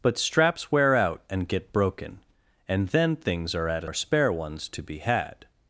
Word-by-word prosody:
But 125 -2 +2
straps 165 +1 +2
wear 140 -2 +6
out 120 - +1
and 95 -2 -4
get 95 0 -4
broken 100 -2 -2 0.5
and 95 0 0
then 160 - +2
things 85 - -3
are 85 -2 -2
at 80 0 -3
a 80 - -8
are 80 - -8
spare 150 - +2
ones 80 -1 -7
to - - -9
be 75 0 -11
had. - - -2
95 Hz, 200 wpm, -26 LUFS, -, 0.5 s, wear